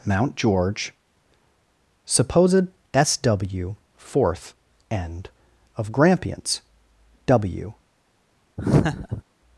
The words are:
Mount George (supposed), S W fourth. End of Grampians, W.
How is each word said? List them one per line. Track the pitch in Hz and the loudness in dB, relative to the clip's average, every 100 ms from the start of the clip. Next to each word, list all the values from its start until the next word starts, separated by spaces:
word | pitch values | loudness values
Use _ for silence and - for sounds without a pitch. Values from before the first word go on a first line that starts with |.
Mount | 104 95 143 - | 0 2 0 0
George | 117 95 90 104 - _ _ _ _ _ _ _ _ _ _ _ - | 2 2 0 -4 -10 _ _ _ _ _ _ _ _ _ _ _ -4
(supposed), | - 123 170 180 190 180 _ _ | -2 2 4 4 4 0 _ _
S | 131 147 - | 0 2 0
W | 123 101 98 95 90 104 _ _ | 0 0 -2 -6 -8 -10 _ _
fourth. | - 147 98 82 - _ _ _ _ | -4 0 0 0 -12 _ _ _ _
End | 104 85 85 - _ _ _ _ - | -6 -6 -10 -14 _ _ _ _ -10
of | 107 | -6
Grampians, | 117 165 175 101 - - - _ _ _ _ _ _ - | 4 4 4 -2 -8 -8 -8 _ _ _ _ _ _ 2
W. | 123 101 87 87 - _ _ _ _ _ _ _ - - - 156 135 - - _ _ _ | 2 2 -8 -12 -16 _ _ _ _ _ _ _ -8 0 2 0 -6 -10 -12 _ _ _